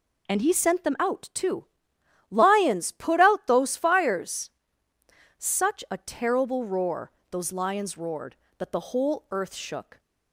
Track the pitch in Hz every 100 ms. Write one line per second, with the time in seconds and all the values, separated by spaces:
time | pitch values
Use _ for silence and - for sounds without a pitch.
0 | _ _ - 202 277 370 330 349 311 269
1 | 359 277 - - 370 - - _ _ _
2 | _ _ _ 202 359 427 339 185 - _
3 | - 330 370 403 - 247 269 - 330 370
4 | 302 180 - - - _ _ _ _ _
5 | _ _ _ _ - - 381 - - 185
6 | - - 233 247 262 254 220 185 180 156
7 | - _ _ 180 170 185 185 202 202 156
8 | 165 151 131 _ _ _ 180 175 - 247
9 | 277 302 _ 190 185 - - 143 - -
10 | _ _ _